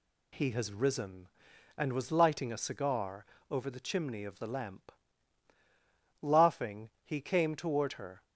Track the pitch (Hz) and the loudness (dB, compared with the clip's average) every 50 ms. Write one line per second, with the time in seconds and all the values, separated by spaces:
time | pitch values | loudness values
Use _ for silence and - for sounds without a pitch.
0 | _ _ _ _ _ _ - - 151 131 104 123 110 98 101 101 127 139 127 135 | _ _ _ _ _ _ -4 -2 -2 0 0 -2 -4 -4 -2 0 0 0 2 0
1 | 107 95 92 92 92 - _ _ - - - - - - - - - 135 120 131 | -6 -8 -10 -14 -18 -20 _ _ -20 -20 -20 -20 -20 -18 -6 -2 -2 0 0 -2
2 | 120 - 160 165 170 160 147 - 139 117 113 104 - - 104 - 139 143 131 113 | -2 0 4 6 6 6 6 0 -4 -4 -4 -6 -4 -6 -4 -2 0 0 2 0
3 | 101 95 95 101 - - - - _ _ - 135 113 135 123 127 - - - 185 | -2 -4 -6 -10 -14 -20 -20 -20 _ _ -4 -4 -4 -4 -8 -8 -8 -2 -2 -2
4 | 160 139 117 104 104 101 95 - 117 110 123 135 120 101 95 - _ - - _ | -2 -2 -4 -4 -6 -8 -8 -8 -6 -4 -4 -4 -4 -6 -8 -12 _ -20 -20 _
5 | _ _ _ _ _ _ _ _ _ _ _ _ _ _ _ _ _ _ _ _ | _ _ _ _ _ _ _ _ _ _ _ _ _ _ _ _ _ _ _ _
6 | _ _ _ _ - 143 147 156 170 170 - - 127 107 101 104 110 110 _ _ | _ _ _ _ 0 4 8 8 8 8 6 0 -6 -6 -6 -10 -12 -16 _ _
7 | _ - 151 147 - - - 180 160 156 156 147 - 170 147 143 143 135 - - | _ -6 -6 -6 -4 0 2 2 2 2 -2 -4 -4 0 0 0 0 -2 -4 -8
8 | 104 90 92 98 _ _ _ | -12 -12 -12 -16 _ _ _